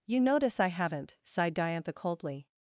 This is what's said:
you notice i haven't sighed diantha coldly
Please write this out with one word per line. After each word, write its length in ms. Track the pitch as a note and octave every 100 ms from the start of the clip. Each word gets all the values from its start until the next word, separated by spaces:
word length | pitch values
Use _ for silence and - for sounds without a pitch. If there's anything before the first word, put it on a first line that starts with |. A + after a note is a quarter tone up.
you 140 | - B3
notice 400 | B3+ D4 C4+ -
i 80 | F#3
haven't 500 | F3 E3+ D3 C#3+ _
sighed 320 | - - E3+
diantha 400 | E3 E3 E3 E3
coldly 560 | - F3 E3+ D#3 C#3 - _